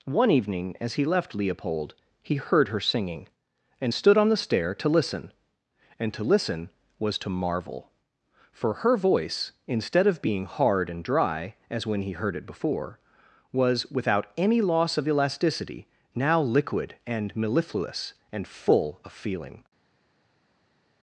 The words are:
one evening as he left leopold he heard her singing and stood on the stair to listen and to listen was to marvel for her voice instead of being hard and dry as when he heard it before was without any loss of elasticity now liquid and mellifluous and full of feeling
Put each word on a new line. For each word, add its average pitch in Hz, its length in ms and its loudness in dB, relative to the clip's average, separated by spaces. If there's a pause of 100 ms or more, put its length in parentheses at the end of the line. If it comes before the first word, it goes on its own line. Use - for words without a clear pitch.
one 165 260 2
evening 98 480 2
as 117 160 -4
he 143 100 0
left 175 300 -2
leopold 87 580 -2 (300)
he 147 140 -2
heard 139 320 2
her 107 100 -2
singing 92 480 -4 (520)
and 120 140 0
stood 202 260 6
on 214 120 6
the 220 80 2
stair 90 380 0
to - 120 -4
listen 151 460 0 (680)
and 113 140 -2
to 110 100 -8
listen 101 480 0 (300)
was 107 180 -2
to - 100 -6
marvel 87 640 -4 (640)
for 110 220 -2
her 233 220 2
voice 165 540 0 (160)
instead 151 400 2
of 180 140 0
being 98 240 -2
hard 98 440 2
and 85 140 -8
dry 98 520 -2 (140)
as 113 160 -6
when 104 180 -2
he 95 100 -4
heard 90 240 -4
it 73 100 -8
before 98 540 -4 (500)
was 123 360 2
without 113 400 0 (100)
any 220 240 2
loss 165 360 2
of 139 100 -2
elasticity 143 800 0 (260)
now 151 260 2
liquid 117 540 0 (100)
and 107 300 -4
mellifluous 110 800 -2 (180)
and 98 160 -6
full - 560 0
of - 80 -18
feeling 80 540 -8 (1500)